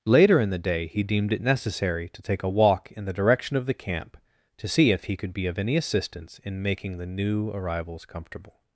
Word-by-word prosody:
Later 165 - +8
in 105 - +1
the 95 - -3
day, 85 -2 -2
he 105 +5 -2
deemed 105 +1 -1
it 110 - 0
necessary 100 -9 -1
to - - -18
take 100 0 -3
a 95 - -2
walk 100 -1 +4
in 105 - -11
the 95 - -5
direction 120 +8 +2
of 130 -1 -1
the 130 - +1
camp 90 - -7 0.4
to - - -8
see - - +5
if - - -1
he 100 - -4
could 95 -1 -8
be 95 -1 -4
of 90 +1 -4
any 115 +10 0
assistance 95 - -3
in 95 -1 -8
making 100 -2 -4
the 90 - -9
new 105 +4 -3
arrivals 85 -4 -6
comfortable. 85 -2 -15
100 Hz, 225 wpm, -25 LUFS, 90-110 Hz, 0.4 s, Later